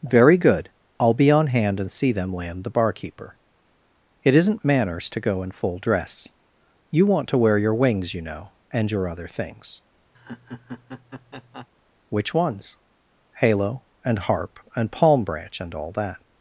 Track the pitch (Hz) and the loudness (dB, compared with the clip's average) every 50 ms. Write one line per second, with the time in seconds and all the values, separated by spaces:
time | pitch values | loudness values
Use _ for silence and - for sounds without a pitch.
0 | - 127 127 117 120 143 180 175 175 147 - - - - _ _ _ _ _ _ | -2 4 6 8 8 8 6 6 6 4 4 4 -2 -10 _ _ _ _ _ _
1 | 123 117 117 123 143 143 147 151 156 139 123 123 107 101 98 98 98 90 - - | 2 2 4 4 4 6 6 4 2 2 0 0 0 0 0 -2 -4 -4 -2 0
2 | 143 131 113 101 90 95 92 87 87 85 85 92 92 104 - 120 113 107 101 - | 0 0 0 -2 -4 -4 -6 -6 -8 -8 -8 -8 -10 -2 0 0 0 0 -2 -6
3 | - 85 _ - - - - _ _ _ _ _ _ _ _ _ _ _ _ _ | -12 -14 _ -16 -18 -18 -20 _ _ _ _ _ _ _ _ _ _ _ _ _
4 | _ _ _ _ _ 139 127 156 175 208 208 - - 143 143 131 110 90 85 87 | _ _ _ _ _ 4 4 6 4 4 -2 0 0 0 2 2 0 -2 -4 -6
5 | - - - 117 107 110 98 92 92 92 - - - 95 87 90 - 117 107 87 | -8 -6 -8 -4 -2 -2 -2 -2 -4 -8 -8 -6 -4 -4 -4 -4 -2 0 0 0
6 | 78 - - - - - _ _ _ _ _ _ _ _ _ _ _ _ - 151 | 0 -4 -6 -6 -6 -10 _ _ _ _ _ _ _ _ _ _ _ _ 0 2
7 | 196 202 196 160 127 - - 127 117 110 104 104 104 110 110 117 135 131 110 98 | 2 2 2 -2 -2 0 0 2 4 4 4 2 2 0 0 2 2 0 0 0
8 | 90 85 - 87 82 78 76 76 - - _ _ _ _ - 117 110 104 107 98 | -4 -6 -8 -8 -8 -10 -12 -12 -14 -18 _ _ _ _ -4 -2 -2 -2 -2 -2
9 | 92 87 82 87 85 82 - - 101 80 - 107 - - - - _ _ _ _ | -4 -4 -6 -10 -12 -12 -8 -8 -10 -10 -10 -16 -14 -14 -14 -16 _ _ _ _
10 | _ _ _ _ _ - 117 _ _ _ 123 120 _ _ 127 - _ _ 131 123 | _ _ _ _ _ -18 -18 _ _ _ -18 -18 _ _ -18 -18 _ _ -18 -18
11 | _ _ 139 127 _ _ - 131 _ _ _ 131 123 _ _ _ _ _ _ _ | _ _ -20 -20 _ _ -20 -20 _ _ _ -18 -18 _ _ _ _ _ _ _
12 | _ _ 113 104 104 - - 160 175 156 107 98 - - - _ _ _ _ _ | _ _ -2 -2 -2 0 0 0 0 0 -4 -6 -14 -16 -18 _ _ _ _ _
13 | _ _ _ _ _ _ _ - - 117 107 98 98 101 127 131 _ _ _ _ | _ _ _ _ _ _ _ 2 2 4 4 2 0 -2 -4 -8 _ _ _ _
14 | _ 127 113 104 90 - 107 85 87 - _ - _ _ - 117 113 107 - - | _ -2 -2 0 0 -2 -2 -2 -2 -8 _ -20 _ _ -4 -4 -4 -4 0 2
15 | 170 160 147 131 104 95 80 78 85 82 - - 90 85 85 78 78 80 98 110 | 4 4 4 4 2 -4 -6 -8 -10 -14 -12 -12 -10 -10 -8 -10 -10 -6 -6 -6
16 | 104 95 92 - _ _ _ _ | -6 -6 -8 -12 _ _ _ _